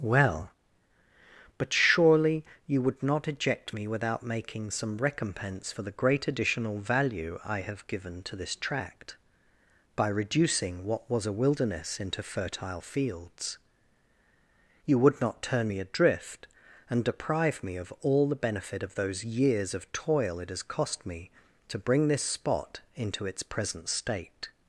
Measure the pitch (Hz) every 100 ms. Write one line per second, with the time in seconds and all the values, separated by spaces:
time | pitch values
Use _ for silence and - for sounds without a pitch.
0 | 117 127 135 80 92 _ _ _ _ _
1 | _ _ - - - _ 135 - - -
2 | 160 156 156 156 - - - 139 127 131
3 | 135 151 156 143 135 117 - 107 104 110
4 | 113 113 120 113 - 113 107 - 110 107
5 | 139 - 107 90 98 95 - - 101 -
6 | 127 139 - 131 110 - 113 104 104 123
7 | 139 98 82 90 - 104 95 104 - 101
8 | 90 87 - 95 87 - - 139 90 _
9 | - - _ _ _ _ _ _ _ -
10 | 107 101 104 147 165 - 92 90 95 113
11 | - 120 104 101 135 147 120 82 - -
12 | 95 - - - 87 - 95 90 - 143
13 | 131 87 87 - - - _ _ _ _
14 | _ _ _ _ _ _ _ _ - 127
15 | 139 135 113 - - 123 110 98 95 -
16 | 170 87 - - - _ - - - 120
17 | 117 - - 160 160 - 95 90 90 -
18 | 143 139 143 143 117 101 - 98 95 -
19 | 98 95 113 113 139 110 95 90 - -
20 | - 151 104 85 90 92 - - 143 -
21 | - 85 90 _ _ _ - 110 110 135
22 | 151 143 - - 151 90 - - _ -
23 | 107 - 98 - - - 101 85 82 -
24 | - 101 80 _ - _